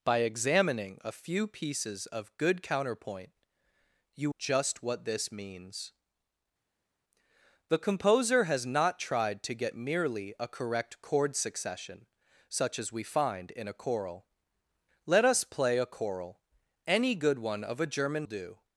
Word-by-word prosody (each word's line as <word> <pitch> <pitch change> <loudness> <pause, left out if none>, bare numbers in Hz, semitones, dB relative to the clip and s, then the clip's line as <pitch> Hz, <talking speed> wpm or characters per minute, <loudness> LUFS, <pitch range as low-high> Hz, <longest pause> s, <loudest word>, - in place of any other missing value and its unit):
By 120 -1 +4
examining 115 - +3
a 110 - -5
few 185 - -2
pieces 140 - -4
of 110 -2 -9
good 180 +4 +2
counterpoint 115 - -4 0.8
you 145 +1 -2
just 140 -1 +1
what 120 0 -4
this 110 +1 -1
means. 95 -2 -10 1.8
The 160 - +5
composer 220 +6 +5
has 135 -5 0
not 150 +8 +3
tried 105 -3 -1
to 125 - -3
get 120 - -4
merely 120 - -2
a 120 - -4
correct 120 -1 -4
chord 145 -2 +1
succession, - - -4 0.4
such - - 0
as - - -4
we 110 -1 -5
find 115 -13 -1
in - - -9
a - - -7
choral. - - -4 0.8
Let 220 - +7
us 255 -1 +7
play 125 -4 +1
a 125 - +2
choral; 90 -6 -6 0.5
any 235 +7 +5
good 150 - +2
one 105 -2 -4
of 115 +5 -6
a 165 - +1
German 145 +2 -1
do. 105 -10 -9
125 Hz, 140 wpm, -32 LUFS, 110-155 Hz, 1.8 s, Let